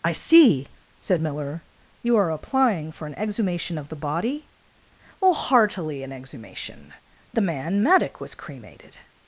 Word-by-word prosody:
"I 170 - +1
see," 245 - +6 0.3
said 180 -4 0
Miller. 150 0 -4 0.4
"You 235 0 +3
are 200 -6 +3
applying 170 - 0
for 155 - -9
an 150 -2 -8
exhumation 195 -5 -2
of 150 -1 -8
the 160 - -9
body?" 200 - -3 0.7
"Well, 375 -2 +5
heartily 195 - +1
an 135 - -9
exhumation. 130 -3 -9 0.4
The 225 - +1
man 170 +2 -1
Maddock 365 +9 +3
was - - -6
cremated." - - -14
170 Hz, 140 wpm, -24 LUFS, 150-230 Hz, 0.7 s, see